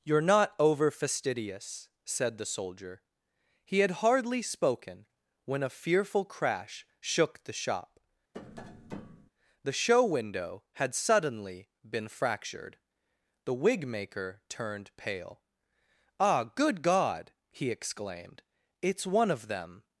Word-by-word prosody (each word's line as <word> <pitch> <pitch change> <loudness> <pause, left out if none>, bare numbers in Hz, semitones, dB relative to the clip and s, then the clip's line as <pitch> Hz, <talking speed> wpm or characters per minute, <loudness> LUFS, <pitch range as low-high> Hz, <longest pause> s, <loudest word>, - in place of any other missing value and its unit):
"You're 150 -1 +4
not 205 +4 +6
over 150 0 +5
fastidious," 125 -9 -4 0.2
said 115 -2 -1
the 110 - -6
soldier. 95 0 -7 0.6
He 195 - 0
had 200 -2 +3
hardly 245 +1 +4
spoken 105 - -2 0.4
when 135 +1 -2
a 135 - 0
fearful 195 - +1
crash - - -3
shook - - +1
the - - -11
shop. - - -4 1.6
The 135 - -3
show 235 - +6
window 110 - -3
had 130 -2 -2
suddenly 105 - +1 0.2
been 110 0 -4
fractured. 110 - -4 0.6
The - - -2
wig 150 - +2
maker 100 -4 -7
turned 105 -4 -8
pale. - - -8 0.8
"Ah, - - +4
good 270 - +1
God!" 175 +1 +2 0.2
he - - -3
exclaimed, 95 -5 -8 0.4
"it's 195 +2 -1
one 215 +2 +4
of 115 -9 -4
them!" 85 +1 -7
140 Hz, 115 wpm, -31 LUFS, -, 1.6 s, not